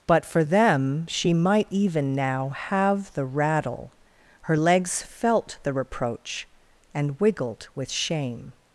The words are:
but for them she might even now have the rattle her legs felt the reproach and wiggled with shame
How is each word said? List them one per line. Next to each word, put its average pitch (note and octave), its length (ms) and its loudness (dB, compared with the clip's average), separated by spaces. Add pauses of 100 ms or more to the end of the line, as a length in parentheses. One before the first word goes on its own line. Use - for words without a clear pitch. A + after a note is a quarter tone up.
but E3 180 4
for E3+ 180 0
them D#3 680 2
she - 260 0
might F#3+ 360 2
even D#3+ 460 0
now C3+ 340 -2
have G3 600 -2
the C#3 140 -2
rattle D3 680 -2 (500)
her D#3+ 140 0
legs F3 480 2
felt - 640 -2
the C#3 100 -2
reproach - 760 -6 (460)
and C#3+ 260 -2
wiggled D3+ 540 -2
with C3+ 180 -8
shame B2+ 640 -4 (240)